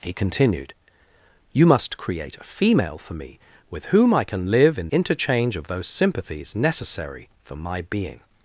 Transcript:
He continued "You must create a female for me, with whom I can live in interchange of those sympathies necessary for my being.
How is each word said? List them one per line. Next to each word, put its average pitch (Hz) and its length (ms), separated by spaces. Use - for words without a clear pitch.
He 90 120
continued 92 600
"You 147 120
must 147 320
create 78 400
a - 60
female 117 540
for - 160
me, 69 260
with - 180
whom 233 260
I 143 100
can 92 260
live 131 300
in 82 100
interchange 123 680
of 80 120
those 90 200
sympathies - 680
necessary 90 760
for - 120
my 87 260
being. 87 400